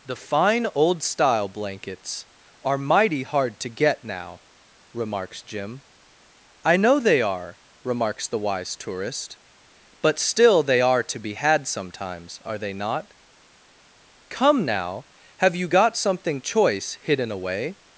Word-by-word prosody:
"'The 130 -1 -7
fine 205 - +2
old 160 +2 +2
style 105 -3 +2
blankets 95 -1 -9 0.4
are 135 +1 0
mighty 145 +1 +3
hard 130 -5 -2
to 125 - -5
get 145 +6 +1
now,' - - -10 0.5
remarks 105 -5 -6
Jim. 110 +5 -10 0.8
"'I 165 +2 +5
know 240 +9 +5
they 230 - +4
are,' 90 -2 -4 0.2
remarks 120 -4 -2
the - - -4
wise 100 -3 -4
tourist, - - -7 0.6
'but 155 -1 +2
still 230 -7 +6
they 130 -3 +4
are 125 -1 +4
to 130 - -6
be 110 -1 -8
had 145 +5 +2
sometimes, 90 -2 -7
are 110 - -6
they 100 -1 -6
not? 100 +2 -5 1.2
Come, 280 +3 +3
now, - - -4 0.3
have 190 -2 +4
you 180 0 -3
got 195 +7 +4
something 180 - -1
choice 165 - +1
hidden 130 -7 -1
away?' 95 - -5
130 Hz, 135 wpm, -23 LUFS, 105-175 Hz, 1.2 s, still